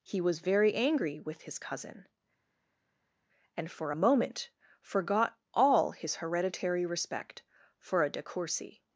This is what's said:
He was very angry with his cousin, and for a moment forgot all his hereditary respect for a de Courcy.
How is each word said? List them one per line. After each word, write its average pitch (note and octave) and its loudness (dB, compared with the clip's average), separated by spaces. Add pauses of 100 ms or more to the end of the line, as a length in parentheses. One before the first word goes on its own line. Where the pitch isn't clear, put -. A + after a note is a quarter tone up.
He - -2
was E3+ 0
very G#3 4
angry A3+ 0
with D#3 -8
his - -12
cousin, - -10 (1500)
and D#3+ -4
for D3+ -6
a D3 -2
moment G#3 2 (300)
forgot G3+ 0 (160)
all B3+ 4
his - -6
hereditary F3+ -2
respect - -6 (360)
for F3+ 0
a D3 2
de C#3+ -6
Courcy. - -8 (120)